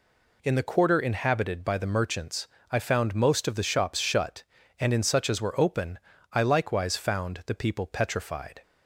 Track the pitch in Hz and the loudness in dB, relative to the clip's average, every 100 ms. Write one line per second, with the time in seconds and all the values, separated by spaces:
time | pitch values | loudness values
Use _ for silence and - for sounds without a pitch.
0 | _ _ _ _ 139 131 - - 175 170 | _ _ _ _ 0 0 2 2 4 4
1 | 127 104 131 120 107 87 90 101 98 107 | 2 0 0 0 0 -2 -2 -2 0 0
2 | 113 - 82 - - _ _ 123 - 123 | 0 -4 -6 -10 -10 _ _ -4 0 2
3 | 113 104 123 151 - 110 101 - 95 - | 2 2 2 2 -2 -2 0 0 0 -2
4 | - 110 82 - _ _ _ _ 123 117 | 0 0 0 -8 _ _ _ _ 0 2
5 | 107 139 - 107 107 - 170 - 85 92 | 2 0 0 -2 -2 2 0 0 -6 -8
6 | _ - _ 117 117 151 - 104 90 - | _ -20 _ 0 4 2 2 0 0 -2
7 | - 98 90 92 - 104 110 104 92 - | -2 -2 -4 -8 -6 -2 -2 -2 -6 -2
8 | 113 - - 76 - - _ _ | -2 -2 -6 -8 -10 -18 _ _